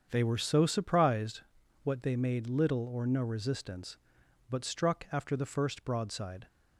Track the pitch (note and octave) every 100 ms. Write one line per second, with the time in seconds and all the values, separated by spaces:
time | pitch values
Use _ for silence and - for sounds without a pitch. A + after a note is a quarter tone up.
0 | _ A#2+ A#2 A#2+ - D3+ D#3+ - - F3
1 | D#3 A2+ A2 - - - _ _ C#3 C3
2 | C3+ B2 B2+ B2 A#2 C3 D#3 B2+ A#2+ B2
3 | B2 C3 A#2 A2+ A2+ C3+ - F2+ F2+ -
4 | _ _ _ _ - B2+ - - E3+ E3
5 | - C#3+ - C3+ C#3 - C#3+ - - A#2
6 | A2 - G2 F#2 - _ _